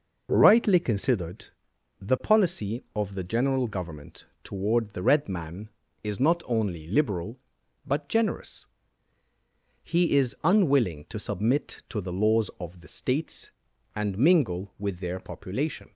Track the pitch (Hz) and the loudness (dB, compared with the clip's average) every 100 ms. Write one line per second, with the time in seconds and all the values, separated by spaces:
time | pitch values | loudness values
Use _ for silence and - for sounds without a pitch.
0 | _ _ - 104 151 233 226 180 - 101 | _ _ -2 6 6 6 4 2 2 0
1 | - 110 85 101 - _ _ _ _ _ | 0 0 -2 -8 -18 _ _ _ _ _
2 | 98 165 - 220 185 - 101 117 _ 107 | -4 -4 2 2 2 -2 -4 -6 _ -4
3 | 98 98 87 113 135 135 123 98 85 76 | -4 -4 -2 0 0 0 -2 -4 -6 -8
4 | 78 - - _ - 98 98 117 107 101 | -12 -16 -20 _ -10 -4 0 0 0 -2
5 | 101 147 120 90 80 87 107 _ _ _ | 2 2 0 -6 -6 -8 -12 _ _ _
6 | 107 104 143 175 - 113 107 85 78 113 | -6 0 0 0 0 0 0 -4 0 0
7 | 135 90 90 123 _ _ _ _ - 147 | 0 -4 -6 -10 _ _ _ _ -4 -4
8 | _ 220 220 - - - - _ _ _ | _ 0 0 -2 -8 -10 -12 _ _ _
9 | _ _ _ _ _ _ _ _ - 170 | _ _ _ _ _ _ _ _ -2 0
10 | 180 143 127 - 160 208 160 139 98 76 | 4 2 2 0 2 4 4 4 2 -4
11 | - 107 - 92 110 143 - - _ 107 | -8 -6 -4 0 2 2 -2 -18 _ -6
12 | 90 92 107 113 104 - 85 90 80 - | -4 0 2 2 0 -6 -10 -10 -12 -6
13 | - 139 - - - _ _ _ _ 110 | -2 -2 -2 -12 -12 _ _ _ _ -4
14 | 104 95 147 180 110 90 101 _ 101 90 | -4 2 4 4 2 -4 -8 _ -4 -2
15 | 90 92 - 85 92 104 151 - - | -4 -4 -8 -10 -6 -4 -4 -6 -14